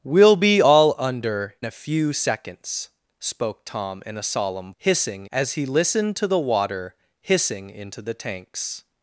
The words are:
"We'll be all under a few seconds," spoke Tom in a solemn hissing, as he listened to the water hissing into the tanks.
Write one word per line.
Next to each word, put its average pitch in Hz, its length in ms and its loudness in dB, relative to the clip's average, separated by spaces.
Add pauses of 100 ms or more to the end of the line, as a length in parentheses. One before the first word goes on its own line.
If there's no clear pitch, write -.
"We'll 202 320 6
be 202 260 4
all 151 380 8
under 113 680 -4
a 113 60 -6
few 151 420 -2
seconds," - 760 -6 (300)
spoke - 460 -6
Tom 98 420 -10
in 110 100 -12
a 101 60 -10
solemn 95 540 -6
hissing, 101 560 -2
as 131 220 -4
he 143 120 -4
listened 175 520 0
to 208 100 -2
the 185 120 2
water 101 560 -2 (240)
hissing 104 500 -2
into 101 300 -14
the 110 140 -8
tanks. - 720 -12 (180)